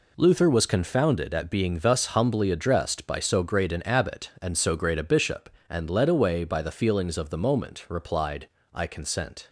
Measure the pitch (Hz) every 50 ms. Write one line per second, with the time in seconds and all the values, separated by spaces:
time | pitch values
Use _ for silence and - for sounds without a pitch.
0 | _ _ _ - 143 180 175 - 175 170 131 113 - - - 92 90 - - 127
1 | 147 160 131 - 71 - - 80 76 85 - 101 92 87 87 80 80 117 127 127
2 | - - - 110 120 123 113 107 101 98 87 80 - 123 131 95 62 - - -
3 | - - 71 80 - - - 95 90 85 104 98 95 85 85 85 - - 120 131
4 | 117 - - - - - _ - - 92 85 - - 92 82 78 85 82 82 80
5 | 78 80 151 156 - - - - _ - - _ _ _ - 85 82 78 87 107
6 | 135 156 175 151 113 92 85 85 85 78 80 80 78 80 - - 117 110 104 98
7 | 90 87 80 90 80 76 87 80 95 131 143 120 73 - - - - - 82 85
8 | - - 85 80 78 73 73 73 - _ _ _ _ _ - - 85 82 - -
9 | 76 - - 95 80 - - - - _